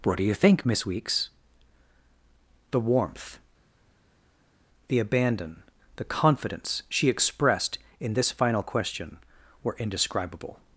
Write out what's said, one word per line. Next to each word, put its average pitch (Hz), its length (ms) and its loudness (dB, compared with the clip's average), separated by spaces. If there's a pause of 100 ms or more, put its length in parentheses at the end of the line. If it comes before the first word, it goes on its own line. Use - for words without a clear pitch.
What 92 140 2
do 95 60 -2
you 104 100 2
think, 185 340 6
Miss 113 220 0
Weeks?" - 440 -4 (1400)
The 131 80 2
warmth, 113 600 -2 (1500)
the 127 120 2
abandon, 107 640 0 (340)
the - 80 -8
confidence - 840 0
she - 200 2
expressed - 680 0 (240)
in 110 140 -4
this 123 160 2
final 117 320 2
question - 560 -6 (440)
were 120 160 -4
indescribable. 92 800 -4 (180)